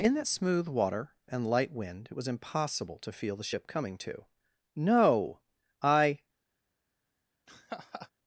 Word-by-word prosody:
In 225 +6 +5
that 300 -2 -2
smooth 180 -7 +1
water 115 0 -1
and 125 -2 -4
light 120 +4 +2
wind 105 -2 -9
it - - -14
was 130 - -6
impossible 150 +5 -3
to - - -9
feel 105 -3 -5
the 105 +1 -6
ship - - -5
coming 95 -1 -5
to. - - -10 0.5
No! 215 +8 +4 0.4
I 145 0 +5
140 Hz, 130 wpm, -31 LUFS, 115-170 Hz, 0.5 s, In